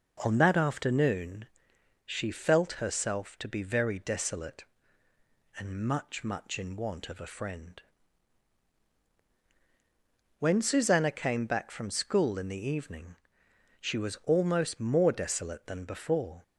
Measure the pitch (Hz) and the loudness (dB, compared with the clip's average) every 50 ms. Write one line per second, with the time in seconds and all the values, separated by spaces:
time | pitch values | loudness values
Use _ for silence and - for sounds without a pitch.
0 | _ _ _ - - 117 110 117 151 180 175 175 156 147 - - - 135 123 135 | _ _ _ -2 0 2 4 6 6 6 6 4 2 2 0 0 0 0 4 4
1 | 151 139 104 90 87 87 95 104 113 - _ _ _ _ _ _ _ _ _ _ | 4 4 2 0 -4 -8 -10 -12 -14 -16 _ _ _ _ _ _ _ _ _ _
2 | _ - - - - 110 - - - - 160 165 180 - - - 120 104 - - | _ -10 -8 -4 -4 -4 -6 -2 2 4 4 4 4 0 -4 -6 -4 -4 -4 -4
3 | - 113 101 101 101 - - _ - 120 - 107 98 92 117 120 120 117 101 92 | -4 -2 -4 -4 -6 -8 -14 _ -10 -6 -6 -6 -4 0 0 2 2 0 -2 -4
4 | - - 107 - - - - 87 80 80 - - - _ _ _ _ _ _ _ | -4 -4 -4 -4 -4 -6 -4 -6 -8 -10 -12 -14 -20 _ _ _ _ _ _ _
5 | _ _ _ _ _ _ _ _ _ _ _ - 101 101 95 98 107 120 139 147 | _ _ _ _ _ _ _ _ _ _ _ -10 -8 -6 -4 -2 -2 0 -2 -2
6 | - _ - - - 110 101 87 _ - - - 95 92 95 101 113 110 90 80 | -4 _ -12 -8 -6 -6 -6 -6 _ -8 -8 -8 -6 -8 -6 -6 -6 -6 -6 -8
7 | - - 92 - 87 - - - 110 101 92 85 80 87 90 - _ _ _ _ | -10 -12 -10 -12 -12 -14 -10 -8 -8 -8 -8 -10 -14 -16 -20 -20 _ _ _ _
8 | _ _ _ _ _ _ _ _ _ _ _ _ _ _ _ _ _ _ _ _ | _ _ _ _ _ _ _ _ _ _ _ _ _ _ _ _ _ _ _ _
9 | _ _ _ _ _ _ _ _ _ _ _ _ _ _ _ _ _ _ _ _ | _ _ _ _ _ _ _ _ _ _ _ _ _ _ _ _ _ _ _ _
10 | _ _ _ _ _ _ _ _ 147 156 180 226 226 - - 277 233 - 185 165 | _ _ _ _ _ _ _ _ 2 4 4 4 4 4 2 4 6 6 6 6
11 | 156 151 - - - 139 120 120 117 110 117 110 - - - - 117 101 - - | 6 2 0 0 0 0 2 2 0 0 0 -2 -2 -6 -10 -8 -6 -4 -4 -6
12 | - _ - 202 170 123 98 92 92 95 98 98 101 135 151 151 139 - 85 78 | -4 _ 2 4 4 4 0 -2 -4 -4 -6 -4 -4 -4 -4 -4 -6 -8 -14 -14
13 | 85 87 87 _ _ _ _ _ _ _ _ _ _ _ _ _ - - - 110 | -14 -16 -20 _ _ _ _ _ _ _ _ _ _ _ _ _ -6 -4 -2 -2
14 | 104 104 98 - - - 156 175 180 175 175 170 160 - - - 113 113 131 165 | -2 -2 -6 -4 2 4 4 6 6 4 4 2 2 0 -2 -4 0 2 4 6
15 | 180 165 117 - 92 - - - 90 82 82 - _ - 95 92 90 - 98 - | 6 6 4 2 -4 -4 -4 -4 -4 -6 -8 -10 _ -8 -8 -8 -6 -8 -10 -8
16 | - - 160 160 120 82 80 87 _ _ _ | 0 0 0 0 0 -4 -10 -16 _ _ _